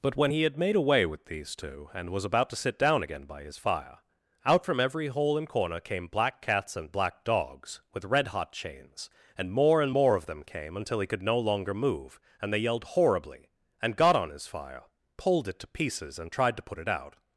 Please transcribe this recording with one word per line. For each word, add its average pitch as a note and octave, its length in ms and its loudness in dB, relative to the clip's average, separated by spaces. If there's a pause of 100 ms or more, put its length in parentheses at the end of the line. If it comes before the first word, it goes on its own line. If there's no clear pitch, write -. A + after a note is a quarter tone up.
But C#3 160 0
when C#3+ 140 4
he D#3 140 2
had D3+ 140 0
made F#3+ 180 0
away C#3 300 6
with D#2 200 -6
these D2+ 300 -10
two, D2 380 -12
and F2 160 -8
was F#2+ 160 -2
about A#2 260 2
to - 40 -8
sit - 240 -4
down C#3 240 4
again D2 220 -8
by D2 180 -14
his D2 140 -14
fire, D2+ 420 -2 (460)
out D#3+ 200 4
from C#3+ 140 0
every C#3+ 280 0
hole D3 300 0
and D#3 120 -4
corner F2 320 -2
came F2+ 260 -6
black A2+ 340 0
cats G2+ 360 0
and D#2 140 -8
black F#2+ 340 -2
dogs C#2+ 560 -2 (120)
with F#2 120 -8
red C3+ 240 0
hot F#2 240 -4
chains, - 560 -12 (280)
and F#2 140 -4
more D3+ 300 6
and C#3 100 2
more C3 260 4
of E2 120 -4
them D2+ 160 -10
came E2 340 -10
until A2+ 220 -4
he G2 80 0
could F#2 160 -4
no A#2 160 2
longer G2+ 340 -2
move, G#2+ 460 -4 (200)
and G#2 140 -4
they G#2+ 60 0
yelled A#2 240 0
horribly, F#2 680 0 (320)
and A2+ 140 -2
got E3 200 6
on F2 140 0
his D2 160 -14
fire, C2+ 380 -10 (340)
pulled E3 300 2
it F#2 120 -6
to - 80 -12
pieces, E2 520 -6
and E2+ 120 -10
tried B2 240 2
to - 60 -10
put - 180 -12
it E2 80 -6
out. D2 300 -4 (180)